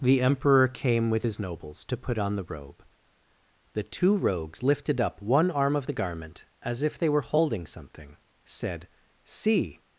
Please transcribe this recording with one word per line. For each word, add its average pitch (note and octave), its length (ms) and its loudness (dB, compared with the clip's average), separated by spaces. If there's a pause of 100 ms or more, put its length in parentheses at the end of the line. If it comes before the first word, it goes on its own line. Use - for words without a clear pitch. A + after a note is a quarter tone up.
The C3 200 4
emperor C3 460 4
came A#2 440 0
with A2 140 0
his A2+ 160 -2
nobles E2+ 460 -8
to A#2+ 120 -4
put A#2+ 200 -4
on G2+ 200 -2
the F#2+ 80 -4
robe. D2 400 -12 (880)
The G#2+ 100 -4
two F#3+ 340 2
rogues F2+ 460 -2
lifted C#3 380 0
up F#2+ 200 -2
one D3 300 2
arm C#3+ 240 0
of C3+ 140 -2
the C#3+ 60 -4
garment, E2 540 -6 (180)
as A#2+ 200 -4
if D3+ 160 -4
they E3 100 0
were D3 120 2
holding B2+ 440 0
something, D2 520 -14 (260)
said, F2 460 -8 (340)
"See! D#3 560 -2 (200)